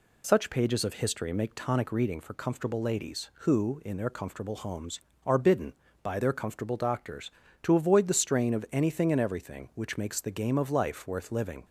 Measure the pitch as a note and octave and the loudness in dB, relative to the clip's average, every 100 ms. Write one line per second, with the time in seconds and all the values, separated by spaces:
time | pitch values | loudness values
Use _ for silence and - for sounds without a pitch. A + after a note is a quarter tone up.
0 | _ _ - G#3+ - C3 A#2+ A#2+ G2+ - | _ _ 4 4 4 0 2 2 0 -2
1 | A2 - E2 F#2 A2 - - B2+ A#2 A2 | -4 -2 -2 -2 -2 -4 0 0 2 0
2 | A#2+ D#2+ - - B2+ B2 A#2+ A2+ A#2 A2 | 0 -2 -10 -6 -6 -4 -4 -2 -2 -2
3 | - - - _ - B2 G#2+ C#3+ G#2 F#2+ | -4 -10 -12 _ 2 4 2 -4 -6 -4
4 | A#2+ - F#2 - G2+ G#2+ G#2+ E2+ E2 - | -4 -4 -8 -6 -6 -6 -6 -6 -8 -12
5 | _ _ - C3 B2+ F#3 - - _ _ | _ _ 0 4 4 4 0 -12 _ _
6 | G2+ F#2+ B2 C3 A2 - A2 A#2+ A#2+ A#2+ | -4 0 0 0 -6 -6 -6 -2 -2 -2
7 | - C#2+ - _ _ _ - E3+ D#3+ G3+ | -6 -12 -14 _ _ _ 4 4 6 4
8 | F#3 - - C3 A#2+ A2+ - C3+ D#3+ - | 6 0 2 2 2 0 -2 0 0 2
9 | E3 C#3+ A2+ F2+ - C#2+ C2+ - A2 - | 2 4 2 -2 -8 -14 -12 -8 -6 -4
10 | G#2 - A2 G2 A2 C#3 C3+ C#3+ E2 - | -4 -4 -6 -4 0 0 2 0 0 -4
11 | - F#2 - A#2 G2+ C#2 A#1+ | -6 -6 -4 -4 -4 -8 -14